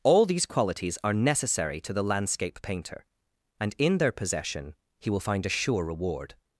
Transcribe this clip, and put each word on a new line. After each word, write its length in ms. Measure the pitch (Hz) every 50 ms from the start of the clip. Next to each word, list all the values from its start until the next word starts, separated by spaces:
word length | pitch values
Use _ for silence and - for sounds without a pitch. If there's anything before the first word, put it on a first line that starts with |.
| _
All 220 | 135 170 202 226
these 200 | 180 180 175 -
qualities 520 | - - 143 110 95 85 - 92 87 85 - -
are 100 | 104 104
necessary 680 | 107 117 143 147 - - 123 - - 82 76 71 80
to 120 | - - 98
the 100 | 101 98
landscape 560 | 101 101 101 101 95 - - - 87 _ -
painter, 420 | - - 98 90 80 - - - _ _ _ _ _ _ _ _ _ _ _ _
and 160 | 107 104 - -
in 200 | 143 165 190 180
their 140 | 165 123
possession 640 | - - 101 90 - 78 76 - - 78 71 78 - _ _ _ _ _
he 120 | - 110
will 100 | 101 98
find 280 | - 107 101 98 92
a 40 | 98
sure 340 | - - - - 123 95 85
reward. 500 | 80 82 80 90 92 80 65 69 - - _ _ _ _